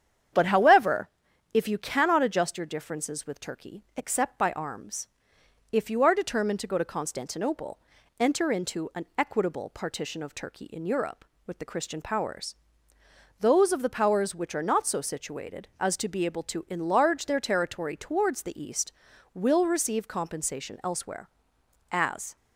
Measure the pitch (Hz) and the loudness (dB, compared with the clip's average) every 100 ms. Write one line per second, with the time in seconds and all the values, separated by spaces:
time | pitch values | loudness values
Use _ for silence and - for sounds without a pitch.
0 | _ _ _ - 175 196 175 370 196 120 | _ _ _ 2 4 6 10 8 8 0
1 | - _ _ _ _ 220 214 208 - 269 | -2 _ _ _ _ 0 0 -4 -2 2
2 | 320 330 247 185 175 - 156 151 - 156 | 4 4 4 2 0 -4 -6 -8 -6 -8
3 | 151 151 - 143 - 123 - 208 _ - | -6 -8 -8 -10 -10 -12 -14 -18 _ -12
4 | - - 269 _ 185 - 151 107 - - | -4 0 0 _ 0 0 -8 -8 -10 -12
5 | - _ _ _ _ _ _ 220 - 226 | -12 _ _ _ _ _ _ -2 0 4
6 | 277 381 - 226 208 202 202 185 165 170 | 4 4 0 0 0 -2 -2 -2 -2 -4
7 | 151 - 123 160 240 320 - - _ _ | -6 -8 -8 -4 -2 -4 -8 -12 _ _
8 | _ _ 240 285 330 196 180 170 160 175 | _ _ 0 2 0 0 -2 -4 -6 -8
9 | - - 294 226 185 151 101 - 165 - | -6 -2 0 2 0 -2 -10 -8 -8 -6
10 | 160 165 147 - - - - 165 165 269 | -8 -6 -8 -10 -12 -14 -14 -8 -2 0
11 | - - _ _ - - - 170 - 156 | -2 -8 _ _ -14 -12 -8 -8 -6 -8
12 | - 214 131 - - - _ _ _ _ | -4 -4 -4 -6 -12 -14 _ _ _ _
13 | _ - - _ 220 330 392 339 247 - | _ -20 -20 _ 6 6 6 4 -2 2
14 | 208 208 196 170 170 151 170 349 - 170 | 4 4 0 -4 -6 -4 2 2 2 -4
15 | - 151 - 151 - - - _ 190 180 | -4 -8 -10 -12 -10 -12 -16 _ -2 0
16 | 208 190 170 165 - 165 - 175 165 202 | -2 0 -2 -2 -6 -8 -6 -6 2 4
17 | 302 311 - 285 - 185 175 - 160 147 | 4 2 -2 -2 2 0 0 -4 -6 -6
18 | - 320 415 262 - - 147 - - _ | -4 0 0 -2 -10 -10 -8 -6 -6 _
19 | _ - _ 185 220 320 349 339 - 220 | _ -20 _ -2 4 4 4 0 0 -2
20 | - 185 165 160 - 135 - - 180 175 | -4 -6 -6 -6 -6 -6 -10 -8 -4 -4
21 | - - - _ _ _ _ _ _ 180 | -6 -12 -14 _ _ _ _ _ _ 0
22 | 156 - - - _ | 0 -2 -12 -14 _